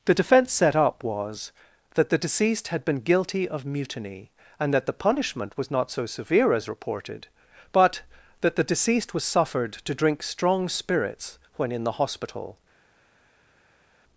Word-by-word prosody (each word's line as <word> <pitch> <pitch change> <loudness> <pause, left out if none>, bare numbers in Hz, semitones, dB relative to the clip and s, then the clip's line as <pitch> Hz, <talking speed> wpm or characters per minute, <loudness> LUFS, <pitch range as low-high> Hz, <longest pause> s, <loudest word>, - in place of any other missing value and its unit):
The 185 - +6
defence 255 +7 +5
set 155 - +4
up 155 -3 +2
was, 105 -2 -6 0.4
that 160 - +3
the 165 - +3
deceased 215 +6 +2
had 165 -1 -4
been 145 -5 -1
guilty 185 - +1
of 150 -3 -8
mutiny, 120 -8 -8 0.3
and 150 -2 -1
that 135 -1 +2
the - - -3
punishment 245 +7 -2
was 135 -1 -4
not 130 -3 -1
so 125 - -3
severe 110 - +2
as - - -2
reported, - - -9 0.4
but 185 -1 +5 0.4
that - - +1
the - - +3
deceased 230 -2 +1
was - - -1
suffered 130 - +1
to 145 - -6
drink 155 +2 +1
strong 185 0 0
spirits - - -2 0.2
when 120 - -3
in 120 -1 -5
the 115 - -4
hospital. - - -5
155 Hz, 155 wpm, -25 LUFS, 125-185 Hz, 0.4 s, The